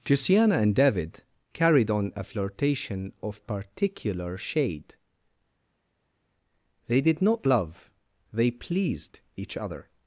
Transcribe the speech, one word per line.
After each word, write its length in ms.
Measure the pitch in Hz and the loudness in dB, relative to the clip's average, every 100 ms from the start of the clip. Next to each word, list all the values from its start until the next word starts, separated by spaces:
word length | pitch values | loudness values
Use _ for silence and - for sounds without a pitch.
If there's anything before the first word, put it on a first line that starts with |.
Josiana 580 | - 143 - 196 226 156 | 2 0 4 4 4 4
and 120 | 107 | 2
David 460 | 104 139 98 80 - _ _ _ | 4 2 2 -6 -10 _ _ _
carried 380 | - 165 151 110 | 0 4 4 4
on 220 | 107 101 - | 0 -2 -4
a 80 | |
flirtation 880 | 101 104 98 - 143 139 - 95 98 _ | -8 -4 -4 -2 -2 -2 -6 -6 -8 _
of 240 | 104 104 - | -10 -10 -8
particular 920 | 104 101 - 196 - 107 90 90 95 | -8 -8 -4 -4 -2 -6 -4 -6 -8
shade. 580 | - 156 123 76 - - _ _ _ _ _ _ _ _ _ _ _ _ _ _ _ _ _ _ - | -4 -2 -2 -4 -12 -20 _ _ _ _ _ _ _ _ _ _ _ _ _ _ _ _ _ _ -2
They 140 | 120 | 2
did 200 | 147 156 | 2 2
not 260 | 196 226 | 0 2
love, 460 | 135 120 82 82 _ _ _ _ _ | 2 2 0 -10 _ _ _ _ _
they 180 | 107 120 | 0 0
pleased, 680 | 120 - 175 185 78 - - _ - | 0 -4 -2 0 -4 -8 -18 _ -12
each 180 | 95 | -8
other. 340 | - 104 76 - _ | -8 -8 -8 -14 _